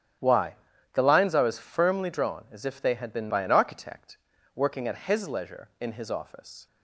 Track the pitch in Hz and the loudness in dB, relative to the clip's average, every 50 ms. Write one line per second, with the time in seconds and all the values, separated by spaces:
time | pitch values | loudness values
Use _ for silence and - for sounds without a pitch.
0 | _ _ _ _ 135 127 127 107 90 82 - _ _ _ _ _ _ _ _ 131 | _ _ _ _ 4 4 4 4 4 0 -8 _ _ _ _ _ _ _ _ 2
1 | 127 139 147 170 202 190 156 151 127 117 113 - - - - - 170 180 185 196 | 6 6 6 6 4 4 2 2 2 2 0 -4 -14 -6 0 2 2 2 2 0
2 | 190 180 160 151 135 107 80 82 - - 113 107 110 135 127 - - 131 120 117 | -4 -6 -2 -2 -2 -2 -4 -8 -14 -16 -16 -6 -6 -6 -6 -2 0 0 0 0
3 | 120 113 - 117 110 107 104 98 95 92 123 175 240 - - - - - - - | -6 -6 -6 -6 -4 0 -2 -2 2 4 4 4 4 2 -6 -14 -14 -14 -16 -16
4 | _ - - _ _ _ _ _ _ _ _ 123 139 139 - 135 123 117 101 - | _ -20 -20 _ _ _ _ _ _ _ _ -2 -2 -2 -2 -4 -6 -6 -6 -6
5 | - - 202 220 208 165 123 95 90 90 92 - - _ _ _ 120 117 107 110 | -2 -2 -2 -2 -2 -6 -6 -6 -6 -8 -12 -18 -18 _ _ _ -8 -8 -6 -8
6 | 113 107 107 82 78 - - - _ - - - - _ _ _ | -6 -6 -6 -6 -6 -10 -16 -20 _ -18 -20 -20 -20 _ _ _